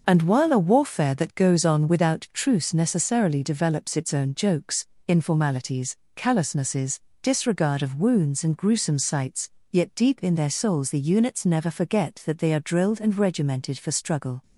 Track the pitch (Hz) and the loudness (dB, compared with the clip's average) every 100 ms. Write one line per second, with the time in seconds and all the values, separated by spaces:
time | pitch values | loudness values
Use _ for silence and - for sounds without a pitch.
0 | - 180 160 233 320 247 170 247 294 - | 4 4 4 2 4 2 4 2 2 -2
1 | 143 135 160 - 185 170 165 151 151 170 | -2 0 -4 2 2 4 4 2 2 2
2 | 165 160 - - - 214 - 165 165 175 | 2 0 -8 -4 0 0 0 0 0 -2
3 | - 240 190 143 135 143 165 151 - 156 | -2 0 0 -2 -4 -2 0 -2 -4 -6
4 | 151 143 135 135 208 160 - - - - | -2 -2 -2 -2 -2 -2 -4 -8 -8 -12
5 | - 170 156 156 147 127 - 131 127 - | 0 2 2 0 0 -2 -4 -6 -6 -10
6 | _ - 247 240 147 147 135 139 135 - | _ -6 0 0 0 -4 -4 -4 -4 -8
7 | - _ - 262 254 190 156 139 139 135 | -14 _ -2 0 -2 0 0 0 -4 0
8 | 220 233 147 139 160 151 196 226 - 143 | 2 2 2 0 -2 0 0 0 0 -2
9 | - 143 135 - - - _ 180 170 - | 0 -2 -4 -8 -12 -16 _ 0 0 0
10 | 247 269 185 165 147 - 220 160 135 147 | 0 0 0 0 0 -2 0 0 0 -2
11 | 143 202 247 - 180 160 165 - 170 214 | 0 2 2 0 0 0 -2 -4 -2 0
12 | 160 - - 156 165 156 - 170 190 220 | -2 -6 -6 -2 0 0 0 0 0 0
13 | 214 196 196 165 143 131 131 135 - - | -2 2 0 0 -2 -2 -6 -8 -6 -6
14 | - 151 131 127 _ | -4 -4 -4 -10 _